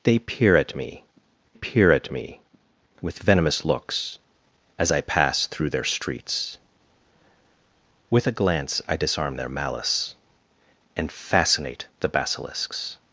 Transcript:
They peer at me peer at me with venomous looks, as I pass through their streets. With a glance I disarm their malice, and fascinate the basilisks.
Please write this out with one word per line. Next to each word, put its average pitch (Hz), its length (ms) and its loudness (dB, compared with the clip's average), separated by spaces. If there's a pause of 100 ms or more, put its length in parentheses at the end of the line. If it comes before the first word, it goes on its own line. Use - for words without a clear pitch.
They 117 140 6
peer 107 380 4
at 71 200 2
me 64 280 -10 (480)
peer - 400 4
at 69 200 4
me 60 280 -10 (600)
with - 220 -8
venomous 87 420 4
looks, - 540 -4 (580)
as 85 140 0
I 71 120 0
pass - 440 0
through 76 240 -4
their 69 140 -4
streets. - 760 -6 (1500)
With 120 160 4
a 127 60 0
glance 87 560 0
I 82 80 0
disarm 73 400 -2
their 64 120 -6
malice, 65 680 -4 (800)
and 80 160 -4
fascinate - 760 0 (140)
the - 80 -2
basilisks. - 920 -6 (140)